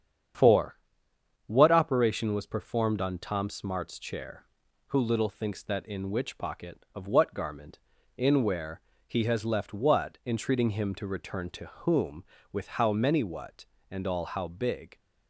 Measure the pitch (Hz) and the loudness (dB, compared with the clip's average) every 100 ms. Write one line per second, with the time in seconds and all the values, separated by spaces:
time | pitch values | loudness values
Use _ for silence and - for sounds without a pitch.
0 | _ _ _ - 123 101 73 - _ _ | _ _ _ 6 8 8 2 -14 _ _
1 | _ _ _ _ - 113 156 165 156 127 | _ _ _ _ -2 6 8 8 4 2
2 | 117 - 113 104 - 107 - 117 113 107 | 2 2 -2 -2 -4 -8 -4 0 0 0
3 | 92 92 - 101 101 - 98 92 85 - | -2 -4 -4 -2 -2 -6 -4 -4 -6 -10
4 | - 85 67 - _ _ _ _ _ 139 | -10 -10 -10 -16 _ _ _ _ _ -2
5 | 117 113 107 - 107 98 - 98 - 98 | 2 0 0 -2 -6 -6 -4 -6 -4 -6
6 | 98 107 - - 82 80 87 - _ - | -4 -4 -4 -8 -8 -8 -12 -16 _ -12
7 | 95 123 - 104 78 73 73 - _ _ | 2 2 2 -2 -8 -8 -16 -20 _ _
8 | _ - 131 143 110 87 78 78 _ _ | _ -2 2 4 2 -2 -6 -12 _ _
9 | _ 120 113 117 110 107 - 101 143 120 | _ 0 2 0 0 -2 -4 -2 2 2
10 | 76 - 127 113 - 127 120 104 101 95 | 0 -10 -4 -4 0 2 2 0 -2 -4
11 | 98 95 - 98 87 - 87 - - 160 | -6 -6 -6 -8 -8 -10 -14 -6 0 0
12 | 80 78 - - _ 101 - - 113 104 | 0 -8 -18 -20 _ -8 -6 0 2 2
13 | 127 160 101 78 62 - - _ _ 95 | 2 2 0 -6 -12 -18 -20 _ _ -6
14 | 95 90 82 98 85 90 123 76 78 - | -2 -2 -4 -6 -6 -4 -4 -4 -10 -20
15 | _ _ | _ _